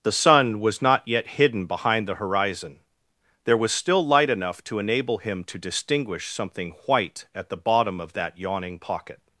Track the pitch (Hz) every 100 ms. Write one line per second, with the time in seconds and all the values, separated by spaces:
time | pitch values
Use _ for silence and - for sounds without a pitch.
0 | 110 - 165 151 123 107 110 104 131 131
1 | - 117 - - 143 113 90 90 117 113
2 | 101 90 101 98 98 90 82 71 _ _
3 | _ _ _ _ - 117 113 - - 190
4 | 151 143 147 110 90 87 - 107 104 123
5 | 127 107 110 95 90 92 92 - - 147
6 | 117 82 - - 98 - 87 - - 131
7 | 90 - - 95 - 87 113 113 107 92
8 | 82 101 85 87 92 95 90 87 - 87
9 | - - _ _